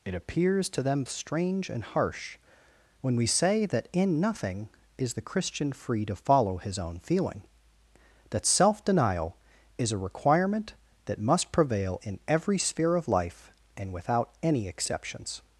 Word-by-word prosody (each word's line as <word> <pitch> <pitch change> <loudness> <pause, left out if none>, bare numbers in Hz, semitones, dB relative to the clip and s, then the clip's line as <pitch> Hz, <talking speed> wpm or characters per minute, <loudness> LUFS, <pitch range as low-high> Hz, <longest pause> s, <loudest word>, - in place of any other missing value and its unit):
It 95 -2 -6
appears 185 - +1
to 145 -7 -3
them 135 +1 +1
strange 185 +4 -2
and 115 - -6
harsh, - - -3 0.6
when 130 -2 0
we 120 -1 +2
say 200 - +4
that 185 - -2
in 180 -4 +2
nothing 110 - -2 0.3
is 125 -2 -3
the - - -7
Christian 170 -6 -2
free 115 -4 -4
to 105 - -4
follow 100 -2 +3
his 100 +2 -6
own 85 -2 -7
feeling, 165 - -1 0.9
that - - -3
self 210 0 +6
denial 95 - +2 0.4
is 120 -3 0
a 110 - -2
requirement 170 - +1 0.3
that 105 - -4
must 155 +12 +2
prevail 100 - +1
in 95 -3 -8
every 165 +6 +2
sphere 165 +1 +2
of 175 -2 -1
life 85 -1 -1 0.2
and 95 -1 -9
without 115 +7 -2
any 145 - +1
exceptions. 90 - -5
135 Hz, 155 wpm, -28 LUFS, -, 0.9 s, self